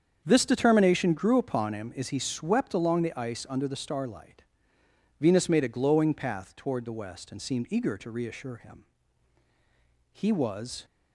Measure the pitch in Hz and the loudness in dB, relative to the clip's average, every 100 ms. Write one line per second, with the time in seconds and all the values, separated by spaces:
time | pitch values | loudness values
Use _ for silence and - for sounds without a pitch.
0 | _ _ 151 254 - 254 233 220 190 180 | _ _ 4 4 4 4 6 6 6 4
1 | 180 160 202 254 - 120 107 107 113 135 | 2 2 2 2 2 -2 -2 -6 -8 -8
2 | 123 135 - - 156 226 - 185 170 170 | -6 -4 -6 -8 -2 -2 0 -2 0 0
3 | 165 127 117 117 - 135 139 135 - 139 | 0 -4 -6 -6 -6 -4 -4 -6 -6 -6
4 | 131 92 - _ _ _ _ _ _ _ | -6 -12 -20 _ _ _ _ _ _ _
5 | _ _ 156 185 - 160 127 120 139 156 | _ _ 4 4 4 2 2 0 2 4
6 | 156 143 131 98 98 - 143 127 117 110 | 4 0 -4 -6 -12 -10 -6 -6 -8 -10
7 | 98 87 - 101 - 123 120 226 220 98 | -12 -14 -16 -14 -6 -6 -2 -2 -2 -6
8 | 117 113 117 - 135 117 110 98 _ _ | -8 -8 -8 -10 -14 -14 -18 -20 _ _
9 | _ _ _ _ _ _ _ _ _ _ | _ _ _ _ _ _ _ _ _ _
10 | _ _ 202 202 120 98 123 - - _ | _ _ -2 0 -2 -4 -10 -12 -16 _
11 | _ | _